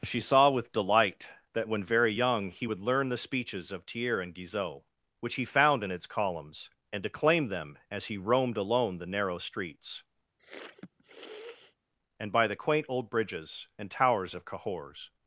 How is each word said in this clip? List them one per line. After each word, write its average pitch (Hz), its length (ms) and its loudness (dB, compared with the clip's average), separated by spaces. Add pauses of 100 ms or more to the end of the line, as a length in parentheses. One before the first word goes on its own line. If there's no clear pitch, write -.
She - 160 -4
saw 135 300 6
with 127 220 0
delight 104 580 4 (240)
that 110 140 0
when 107 160 0
very 113 300 4
young 107 400 0
he - 160 -6
would 110 160 -4
learn 127 280 0
the 123 80 -2
speeches 110 560 -6
of 92 120 -10
Thiers 117 380 -2
and 87 120 -10
Guizot, 87 480 -6 (380)
which 123 160 -4
he 127 100 -2
found 143 360 6
in 98 80 -4
its 90 160 -6
columns, 82 640 -4 (240)
and 101 100 -6
declaim 147 460 2
them 78 300 -6 (120)
as 101 160 -6
he 104 120 -6
roamed 117 400 2
alone 101 400 2
the 87 80 -8
narrow 95 320 -2
streets, - 640 -8 (2250)
and 107 140 -8
by 117 160 4
the 101 80 -2
quaint 151 340 0
old 127 220 -4
bridges 92 560 -4 (100)
and 101 140 -12
towers 104 460 2
of 87 80 -12
Cahors. 85 680 -10 (160)